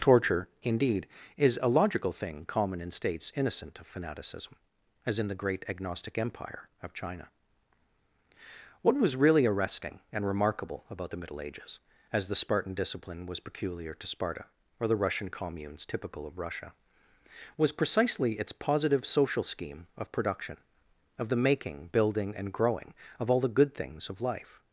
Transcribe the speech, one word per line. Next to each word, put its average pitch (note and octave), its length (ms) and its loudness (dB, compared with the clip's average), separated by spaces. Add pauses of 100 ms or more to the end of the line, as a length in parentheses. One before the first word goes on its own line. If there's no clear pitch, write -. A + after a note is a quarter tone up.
Torture, F#2+ 460 6 (160)
indeed, A2+ 420 2 (320)
is B2+ 240 4
a C3 60 2
logical C#3 440 4
thing D#2+ 340 -8
common F#2+ 360 0
in F2 80 -8
states F2 460 -4
innocent A#2+ 440 -4
of E2+ 60 -18
fanaticism, - 680 -10 (500)
as A2 140 0
in G#2+ 80 0
the G2 100 -6
great F#2+ 320 -2
agnostic F#2 480 -6
empire - 540 -6 (120)
of - 120 -12
China. F2 340 -10 (1500)
What C4 180 4
was E3 160 4
really D3 300 8
arresting G2 560 0 (100)
and G2+ 160 -2
remarkable G2+ 640 0
about F2 240 -6
the - 60 -6
Middle D#2 240 -8
Ages, - 400 -12 (320)
as G2+ 140 0
the G2 100 0
Spartan F#2+ 380 0
discipline F2 500 -6
was F2+ 160 -6
peculiar E2+ 540 -6
to - 120 -10
Sparta, - 380 -4 (340)
or A#2 80 0
the A2 80 4
Russian G2 320 0
communes D#2+ 580 -8
typical - 400 -6
of D#2 140 -10
Russia, E2+ 320 -8 (840)
was D#3 160 4
precisely D3 680 2
its - 140 -6
positive C#3+ 520 2
social C3+ 380 2
scheme D#2+ 440 -8 (100)
of - 160 -8
production, - 460 -2 (600)
of A#2 80 -2
the A#2+ 100 2
making, G2+ 540 0
building G#2+ 460 2
and G2 160 -4
growing A2+ 400 0 (260)
of A2+ 100 -2
all B2+ 120 6
the A#2 140 0
good C#3 200 6
things D2 340 -8
of F#2+ 120 -8
life. A2+ 400 -6 (120)